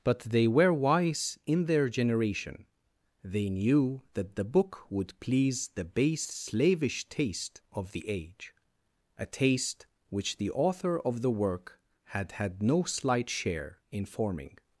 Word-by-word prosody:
But 125 -2 +2
they 115 0 +3
were 165 +10 +7
wise 155 +2 +2
in 165 +4 +2
their 150 -5 +3
generation; 115 -3 -1 0.6
they 100 +1 -2
knew 130 +7 +3
that 100 0 -6
the 100 - -1
book 190 - +1
would 95 -1 -4
please 130 +1 +1
the 95 -4 -5
base, 140 - +1
slavish 145 - +1
taste - - -4
of 100 -2 -7
the - - -8
age, 90 -3 -7 0.6
a - - -6
taste 130 -1 +1 0.2
which 100 +1 -3
the 100 -1 -3
author 180 -2 +1
of 120 -5 -2
the 130 - +2
work 100 -5 -3 0.3
had 100 -4 -6
had 100 -1 -5
no 155 +11 +4
slight 125 -7 0
share - - -3
in 100 -1 -5
forming. 100 -8 -5
120 Hz, 145 wpm, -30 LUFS, 100-145 Hz, 0.6 s, were